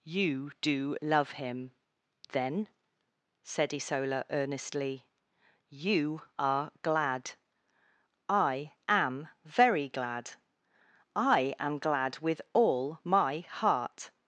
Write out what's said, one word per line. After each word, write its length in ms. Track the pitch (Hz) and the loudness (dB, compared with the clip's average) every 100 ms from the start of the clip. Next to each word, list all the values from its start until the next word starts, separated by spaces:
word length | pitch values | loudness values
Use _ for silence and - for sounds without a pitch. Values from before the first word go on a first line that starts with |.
You 480 | 156 180 185 135 143 - | -4 0 0 0 -6 -4
do 360 | 151 139 139 - | -2 0 -2 -4
love 340 | 151 156 143 | 2 2 2
him, 420 | - 127 123 127 _ _ _ _ _ - | -6 -6 -6 -10 _ _ _ _ _ -6
then?" 400 | 135 127 170 214 _ _ _ _ _ _ _ | -4 -2 -4 -6 _ _ _ _ _ _ _
said 280 | - - 147 | -8 -2 -2
Isola, 540 | 147 - 135 135 135 - | -2 -4 -2 -2 -2 -2
earnestly." 760 | 143 139 139 - 143 139 135 _ _ _ _ _ _ _ | -2 -2 -4 -6 -4 -4 -6 _ _ _ _ _ _ _
You 540 | 139 175 190 151 156 - - | -8 0 0 0 -4 -10 -2
are 320 | 135 139 147 _ | 0 0 -2 _
glad."," 520 | 165 156 143 131 - - _ _ _ _ _ _ _ _ - | 0 2 2 -2 -6 -16 _ _ _ _ _ _ _ _ 0
I 440 | 202 156 131 147 _ - | 2 2 0 -8 _ 0
am 400 | 202 143 131 156 _ | 2 2 -4 -10 _
very 440 | 156 190 247 175 139 | -2 6 6 6 -2
glad. 420 | 131 123 120 - - _ _ _ _ _ _ _ | -4 -4 -6 -10 -20 _ _ _ _ _ _ _
I 380 | - 254 190 135 - | -2 4 4 2 -2
am 180 | 143 147 | -4 -2
glad 400 | 156 143 131 - | 0 0 -2 -2
with 240 | 160 156 - | -4 -4 0
all 420 | 226 220 127 135 160 | 2 4 2 -2 -6
my 380 | 170 196 139 151 | 2 4 4 -2
heart." 680 | - - 214 135 120 - - _ | -8 0 2 2 0 -8 -20 _